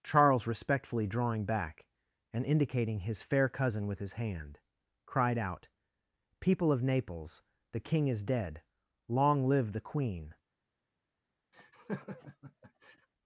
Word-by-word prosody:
Charles 140 -6 +6
respectfully 115 0 0
drawing 115 0 -1
back 90 -7 -3 0.5
and 120 +3 -2
indicating 125 -8 +1
his 105 +1 -3
fair 135 -1 +3
cousin 120 -5 -1
with 100 -2 -5
his 100 -2 -5
hand, 85 -10 -7 0.5
cried 120 -2 +2
out, 95 -7 -4 0.7
"People 180 -4 +3
of 135 -4 +2
Naples, 120 - -2 0.3
the 115 - -4
King 150 +4 +1
is 115 -6 -1
dead: 100 -10 -2 0.4
long 135 +3 +4
live 130 -6 +3
the 110 - -4
Queen!" 95 - -4
115 Hz, 115 wpm, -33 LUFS, 100-135 Hz, 0.7 s, Charles